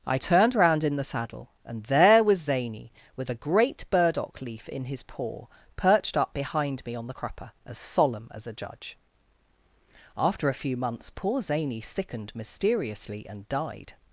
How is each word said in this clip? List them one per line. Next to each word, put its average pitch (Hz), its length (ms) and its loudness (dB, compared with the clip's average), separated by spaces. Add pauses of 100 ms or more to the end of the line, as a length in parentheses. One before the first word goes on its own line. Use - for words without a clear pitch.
I 131 120 0
turned 202 380 4
round 165 280 6
in 143 120 2
the 139 80 -2
saddle, 117 460 -6 (160)
and 113 180 -8
there 180 400 8
was 202 180 4
Zany, 120 500 -4 (240)
with 127 140 -6
a 123 60 -2
great 185 560 2
burdock 170 500 2
leaf 117 260 -10
in 135 180 -6
his 131 180 -6
paw, 110 420 -8 (300)
perched - 420 4
up 139 160 0
behind 139 520 -2
me 120 100 -6
on 117 120 -8
the 120 60 -10
crupper, 110 400 -8 (160)
as 113 100 -6
solemn 120 540 0
as 107 160 -10
a 113 60 -8
judge. - 440 -12 (1200)
After 151 320 2
a 131 40 0
few 131 240 -4
months, 120 360 -4
poor 233 280 -2
Zany 147 400 -2
sickened - 540 -6
mysteriously, 113 960 -2
and 101 200 -12
died. 123 440 -6 (200)